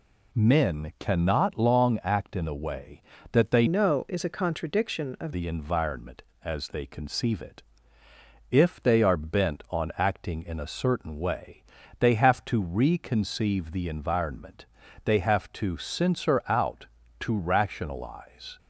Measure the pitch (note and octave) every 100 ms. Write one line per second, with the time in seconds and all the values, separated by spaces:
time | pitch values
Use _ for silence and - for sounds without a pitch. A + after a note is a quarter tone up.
0 | _ _ _ A2 A2 D3 A2+ D2+ D2+ -
1 | - F2 F2 A2+ G3 - A#2 B2 B2 A2
2 | F2+ G2+ - F#2+ D#2+ C#2+ D2+ C#2 C#2+ C#2+
3 | _ - - A#2+ G#2+ A#2+ A#2+ F#3 G3+ C#3
4 | - F3 E3+ - F3+ D#3+ D#3 G3+ A3+ -
5 | C#3+ - D#3+ F2+ E2+ E2 D2+ E2+ D#2+ C2
6 | A#1 - - _ E2 D#2 - D#2 C#2+ -
7 | D2 - A#2+ F#2+ - - _ _ _ _
8 | - - - - - B2+ F3 - C3 A2+
9 | G2+ F2 D#2 G2+ F2+ D2 - E2+ D#2+ -
10 | F#2+ - - D#2+ E2+ D#2+ D2 - B2+ B2
11 | - D2+ F2 D#2 - - _ - - -
12 | B2 A2+ C3 B2 - A#2 F2 F#2 C#3+ F3
13 | - A2+ G2 - G#2+ G2 D#2 F2+ F2 D#2
14 | D2+ F2 D#2+ B1 - - - _ - -
15 | - G#2+ F2+ G#2 - - G2+ E2+ - -
16 | F3+ E3+ - C3 - A2+ D2 - - _
17 | _ _ - G#2+ E2+ F#2+ G#2 - D#2+ C2
18 | B1 A1 - - - -